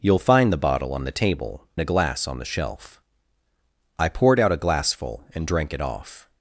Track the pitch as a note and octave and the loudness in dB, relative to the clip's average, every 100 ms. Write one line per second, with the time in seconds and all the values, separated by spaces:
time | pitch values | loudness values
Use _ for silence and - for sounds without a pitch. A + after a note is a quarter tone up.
0 | G2 F#2+ - C3 A#2+ D#2+ C#2 C2 C2 C2+ | 4 4 6 4 4 2 0 -2 -4 -6
1 | C2+ - G#2+ D2+ A1+ - _ - D#2 F2+ | -6 -2 -2 -2 -6 -12 _ -6 0 0
2 | D#2 B1+ - B1+ B1+ - C#2+ - - - | 0 -4 -8 -8 -8 -6 -6 -8 -18 -20
3 | _ _ _ _ _ _ _ _ _ - | _ _ _ _ _ _ _ _ _ -4
4 | E2 - B2+ B2+ G#2 E2 E2+ D2+ D2 - | -4 4 4 6 4 2 0 0 -2 -4
5 | B1+ A1 - D#2+ D#2+ E2+ D2+ C2+ C#2 G#1 | -8 -10 -10 -8 -2 -2 -2 -6 -6 -6
6 | - - _ _ | -14 -20 _ _